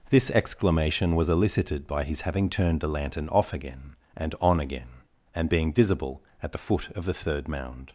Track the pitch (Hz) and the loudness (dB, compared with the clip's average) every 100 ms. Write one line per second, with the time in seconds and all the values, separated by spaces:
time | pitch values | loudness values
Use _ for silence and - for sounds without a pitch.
0 | - 139 - 113 - - 98 80 78 - | 6 4 6 2 0 0 2 4 2 2
1 | 87 82 80 82 104 - - 73 69 73 | 2 2 4 2 2 0 -2 -6 -4 -4
2 | 71 78 - 98 98 - 90 80 78 76 | -4 -4 -2 -2 -2 2 2 2 -2 -4
3 | 73 - 76 101 - 76 69 65 69 - | -4 -6 0 0 0 -6 -10 -14 -18 -20
4 | _ - 82 - 90 87 67 65 62 62 | _ -6 -6 2 4 4 0 -8 -10 -20
5 | _ _ _ 85 80 85 80 76 107 80 | _ _ _ -4 0 2 2 4 4 2
6 | 67 65 _ _ - - - 98 - - | -2 -10 _ _ -10 -10 -2 -2 -2 -6
7 | 90 87 85 73 69 73 64 62 65 | -4 -4 -4 -4 -4 -8 -8 -12 -16